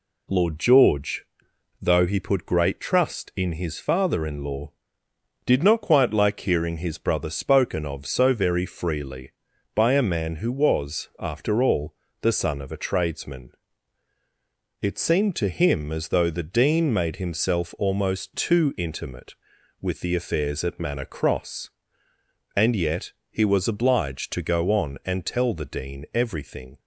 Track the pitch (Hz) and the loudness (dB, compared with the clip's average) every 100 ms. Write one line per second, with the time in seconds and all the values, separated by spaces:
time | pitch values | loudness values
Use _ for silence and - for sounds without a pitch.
0 | _ _ - 95 87 78 113 131 117 73 | _ _ -2 0 2 0 6 8 8 4
1 | 69 - _ _ _ _ _ _ 90 87 | -4 -10 _ _ _ _ _ _ 2 4
2 | 90 101 - 98 - 87 90 - - 180 | 4 0 0 -4 0 2 2 -2 0 0
3 | 160 - - - 92 82 87 - - 175 | 0 -4 -10 -4 -4 -2 -4 -4 -2 0
4 | 185 98 78 73 71 69 73 _ _ _ | 0 0 -2 -4 -4 -6 -8 _ _ _
5 | _ _ _ _ - 127 180 226 - 147 | _ _ _ _ 0 4 4 2 4 4
6 | 120 107 104 - - 85 82 82 87 80 | 4 4 2 0 0 0 0 -2 -4 -2
7 | - 78 78 - - 135 127 80 73 69 | -2 -2 -2 -8 2 2 4 -2 -4 -8
8 | 71 - 131 117 92 87 90 - 87 76 | -6 0 2 2 0 0 -2 -4 -2 -2
9 | 69 65 64 _ _ _ _ - 117 139 | -6 -10 -14 _ _ _ _ 0 2 2
10 | 117 85 80 80 113 135 147 85 71 - | 2 0 -2 -2 -4 2 2 2 -2 -8
11 | - - 90 76 - 107 127 78 78 _ | -12 -8 -6 -4 -2 2 2 2 -2 _
12 | _ _ 117 - 80 71 69 78 - 95 | _ _ -2 0 -2 -2 -6 -8 -2 0
13 | 87 78 - 65 62 _ _ _ _ _ | 0 -4 -10 -12 -12 _ _ _ _ _
14 | _ _ _ _ _ _ _ _ 101 - | _ _ _ _ _ _ _ _ -4 -4
15 | - 175 214 - 98 - 180 92 76 80 | 0 2 2 0 -4 2 2 2 -2 -4
16 | - 90 85 82 78 117 139 160 160 101 | 0 0 2 -2 -2 2 2 2 2 0
17 | 85 80 90 82 - 87 87 - 98 98 | -2 -2 -6 -4 0 0 -2 -2 -2 0
18 | 98 95 - - - 175 151 - 82 - | 0 -2 -6 -8 0 2 2 -2 -6 -4
19 | 73 62 - - _ _ _ _ 92 85 | -8 -10 -16 -20 _ _ _ _ -4 -2
20 | 90 87 - 78 73 73 87 - 78 71 | -2 -2 0 -2 0 -2 -4 -4 -4 -4
21 | 65 - 151 87 - - - _ _ _ | -8 0 0 0 -4 -14 -14 _ _ _
22 | _ _ _ _ _ - 117 110 78 85 | _ _ _ _ _ 2 2 2 0 -2
23 | - _ _ - 107 98 101 104 123 123 | -6 _ _ 0 2 4 2 0 2 2
24 | 71 67 - - 80 85 87 107 76 69 | 0 -6 -6 -6 -2 0 2 0 0 -4
25 | - 92 - 123 127 82 76 73 67 69 | -4 -4 -4 -2 -2 -2 -6 -6 -8 -10
26 | 69 117 120 78 - 69 64 67 | -6 -4 -2 -4 -8 -12 -14 -18